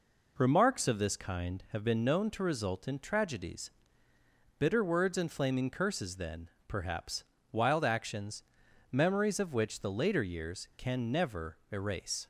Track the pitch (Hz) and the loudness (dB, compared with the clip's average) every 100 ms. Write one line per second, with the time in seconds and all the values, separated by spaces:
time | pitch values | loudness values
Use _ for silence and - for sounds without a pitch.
0 | _ _ _ - 127 160 247 254 - 107 | _ _ _ 2 4 6 6 4 0 2
1 | 101 - - 90 87 95 - 110 110 113 | 0 0 -4 -2 -2 -4 -6 -2 0 2
2 | 120 170 220 - 185 131 101 92 - 139 | 2 2 0 -2 -2 -2 -2 -4 -6 -8
3 | - 208 202 113 85 - - _ _ _ | -2 -2 -2 -4 -8 -10 -14 _ _ _
4 | _ _ _ _ _ _ 147 233 185 170 | _ _ _ _ _ _ 2 2 4 4
5 | 190 180 170 - 135 131 131 - 196 - | 2 0 -4 0 0 2 0 0 -2 0
6 | 95 92 82 82 85 _ - 104 90 85 | -6 -6 -6 -6 -12 _ -6 -4 -2 -4
7 | - - - _ _ 110 117 156 139 113 | -6 -10 -10 _ _ 0 2 4 2 0
8 | - 107 101 - _ _ - - _ 127 | -4 -8 -8 -10 _ _ -20 -20 _ 2
9 | 170 196 208 196 185 123 107 - 104 98 | 4 4 0 0 0 2 0 -2 -4 0
10 | 175 185 98 85 80 90 - - 127 127 | 2 2 0 -4 -6 -8 -12 -8 -4 -2
11 | 117 147 165 95 80 - _ 104 101 92 | 0 0 0 -2 -8 -10 _ -4 -2 -2
12 | - - | -4 -6